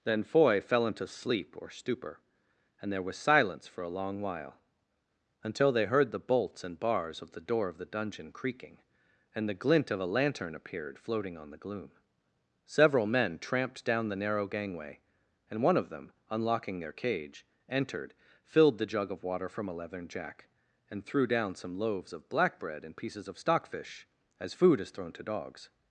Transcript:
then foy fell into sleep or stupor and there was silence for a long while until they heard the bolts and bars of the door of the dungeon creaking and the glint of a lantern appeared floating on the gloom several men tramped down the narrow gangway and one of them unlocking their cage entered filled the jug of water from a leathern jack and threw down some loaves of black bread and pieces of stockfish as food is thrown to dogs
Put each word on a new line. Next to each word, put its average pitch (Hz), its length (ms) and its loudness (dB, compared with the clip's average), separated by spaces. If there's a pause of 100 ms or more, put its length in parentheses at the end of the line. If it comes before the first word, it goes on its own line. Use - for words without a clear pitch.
then 107 200 0
foy 120 380 6
fell 117 260 2
into 98 180 -4
sleep - 520 -4
or - 120 -12
stupor - 500 -6 (640)
and 101 100 -4
there 95 120 -2
was 90 140 -6
silence 120 500 4
for - 160 -10
a 87 60 -6
long 95 300 -4
while 85 380 -6 (840)
until 139 280 2
they 113 140 2
heard 123 260 4
the 104 80 -4
bolts 117 440 0
and 87 160 -10
bars 90 420 0
of 82 100 -14
the 87 100 -12
door 107 280 0
of 85 80 -10
the 90 80 -6
dungeon 95 460 -6
creaking 104 480 -8 (560)
and 110 120 0
the 104 60 -2
glint 143 380 2
of 101 80 0
a 92 80 -2
lantern 104 480 0
appeared 76 420 -10
floating 98 400 -4
on 76 140 -14
the 73 60 -16
gloom 95 340 -10 (760)
several 139 400 6
men 104 320 2
tramped 127 480 -2
down 113 240 2
the 101 60 -2
narrow 104 320 0
gangway 95 520 -6 (520)
and 110 100 -2
one 165 160 4
of 110 120 0
them 78 220 -12 (200)
unlocking 113 480 -2
their 78 140 -8
cage 80 520 -6 (240)
entered 120 460 -4 (280)
filled 147 360 6
the 110 80 2
jug 101 240 -2
of 90 120 -8
water 90 260 -2
from 101 200 -6
a 87 40 -6
leathern 85 340 -8
jack 82 400 -10 (420)
and 101 160 -8
threw 135 220 2
down 110 260 0
some 90 240 -8
loaves 101 340 -2
of 80 180 -14
black 160 300 2
bread 78 240 -8
and 80 140 -14
pieces 101 300 -8
of 95 100 -10
stockfish - 680 -2 (320)
as 92 160 -8
food 165 260 6
is 87 80 -6
thrown 85 220 -10
to - 100 -16
dogs 73 500 -8 (180)